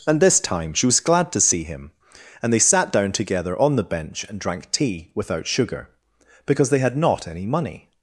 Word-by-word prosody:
And 155 0 +2
this 190 -2 +7
time 80 -4 -5
she 125 - +2
was 125 -1 +5
glad 170 +1 +1
to 105 - -1
see 90 -3 +5
him, 70 -1 -14 0.5
and 115 0 -1
they 115 - +3
sat 185 - +5
down 100 -1 0
together 90 -2 -3
on 140 +1 +2
the - - 0
bench 85 +3 -8
and 100 -1 -12
drank - - -7
tea 85 -2 -2
without - - -6
sugar, - - -3 0.6
because 145 -1 +2
they 140 -1 +2
had 125 +1 -1
not 160 - 0
any 85 +3 -11
money. - - -5
105 Hz, 210 wpm, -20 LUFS, 90-145 Hz, 0.6 s, this